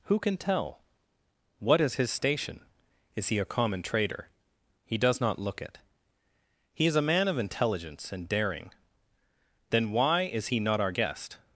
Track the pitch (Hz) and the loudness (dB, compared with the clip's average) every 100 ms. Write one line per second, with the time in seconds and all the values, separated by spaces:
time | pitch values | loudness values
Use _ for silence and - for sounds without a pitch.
0 | - 208 208 190 - 185 78 - _ _ | 2 0 2 -2 0 0 -2 -8 _ _
1 | _ _ _ _ _ _ 107 147 135 - | _ _ _ _ _ _ 4 4 4 2
2 | 123 - 139 147 - - - _ _ _ | -2 0 -2 -2 -6 -10 -18 _ _ _
3 | _ - - 107 95 - 117 92 - 113 | _ -6 0 0 0 0 0 0 -2 0
4 | 104 - - _ _ _ _ _ _ 110 | 0 -4 -12 _ _ _ _ _ _ 2
5 | 123 123 117 - 101 - - - _ _ | 2 2 0 0 -4 -6 -12 -14 _ _
6 | _ _ _ _ _ _ _ - 160 151 | _ _ _ _ _ _ _ 0 2 2
7 | 147 175 196 147 101 - 117 95 82 76 | 2 2 2 0 -2 0 0 0 -6 -12
8 | - 92 87 104 104 82 - - _ _ | -10 -8 -2 0 0 -4 -12 -20 _ _
9 | _ _ _ _ _ _ _ 113 110 110 | _ _ _ _ _ _ _ 2 2 2
10 | 139 170 185 113 - 120 107 107 98 90 | 2 2 0 -4 -2 0 2 2 0 0
11 | 95 - - - _ | -2 -4 -14 -16 _